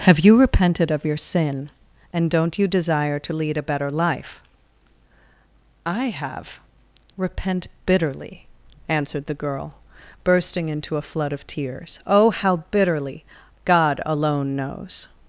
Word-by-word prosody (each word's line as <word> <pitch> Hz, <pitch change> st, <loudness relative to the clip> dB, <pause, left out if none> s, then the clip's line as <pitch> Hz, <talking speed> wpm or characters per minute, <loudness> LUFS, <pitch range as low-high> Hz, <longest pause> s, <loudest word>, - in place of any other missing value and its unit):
"Have 180 Hz, -4 st, +8 dB
you 210 Hz, +5 st, +10 dB
repented 180 Hz, -10 st, +4 dB
of 150 Hz, -1 st, -2 dB
your 150 Hz, -1 st, 0 dB
sin 145 Hz, -4 st, +1 dB, 0.4 s
and 170 Hz, -1 st, 0 dB
don't 165 Hz, +1 st, +1 dB
you 200 Hz, -2 st, +2 dB
desire 150 Hz, -5 st, 0 dB
to 165 Hz, -, -7 dB
lead 155 Hz, -1 st, -3 dB
a -, -, -1 dB
better 140 Hz, -2 st, -3 dB
life?" 165 Hz, 0 st, -2 dB, 1.4 s
"I 225 Hz, +10 st, -2 dB
have 235 Hz, -, -8 dB, 0.6 s
repent 185 Hz, -1 st, -3 dB, 0.2 s
bitterly," 165 Hz, -7 st, -1 dB, 0.4 s
answered 150 Hz, -2 st, -2 dB
the 150 Hz, -, -4 dB
girl, 140 Hz, 0 st, -7 dB, 0.5 s
bursting 180 Hz, -2 st, +2 dB
into 150 Hz, +1 st, -4 dB
a 150 Hz, -, -2 dB
flood 145 Hz, -1 st, -4 dB
of 140 Hz, -, -9 dB
tears, 140 Hz, +2 st, -4 dB
"oh! 205 Hz, +3 st, +7 dB
how 185 Hz, -6 st, 0 dB
bitterly 160 Hz, -7 st, 0 dB, 0.4 s
God 165 Hz, -5 st, +4 dB
alone 145 Hz, -3 st, -1 dB
knows! 135 Hz, 0 st, -3 dB
160 Hz, 135 wpm, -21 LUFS, 145-180 Hz, 1.4 s, you